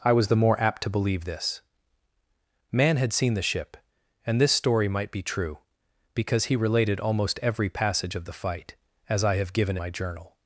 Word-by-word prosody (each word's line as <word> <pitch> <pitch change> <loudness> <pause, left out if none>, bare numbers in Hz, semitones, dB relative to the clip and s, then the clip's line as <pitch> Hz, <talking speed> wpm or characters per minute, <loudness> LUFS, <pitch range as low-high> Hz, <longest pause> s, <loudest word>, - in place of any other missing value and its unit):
I 120 - +6
was 115 -4 +4
the 115 - +5
more 110 0 +4
apt 110 -1 +1
to 115 - -3
believe 100 -4 -1
this 85 -3 -4 1.1
Man 145 +6 +4
had 130 -4 0
seen 125 -4 +2
the 100 - -2
Ship, 85 - -2 0.5
and 115 +2 +1
this 145 -1 +6
Story 115 -5 +4
might 100 +1 -3
be 100 - -6
true, 85 -4 -4 0.6
because 115 0 +1
he 135 - +1
related 110 -3 +2
almost 110 -2 0
every 110 -4 0
Passage 95 -3 -1
of 85 - -6
the - - -11
Fight, - - -7 0.3
as 110 -1 +1
I 100 -2 +3
have 95 -1 -2
given 100 -3 0
my 90 0 -6
Journal. 85 -1 -8
105 Hz, 195 wpm, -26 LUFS, 95-115 Hz, 1.1 s, I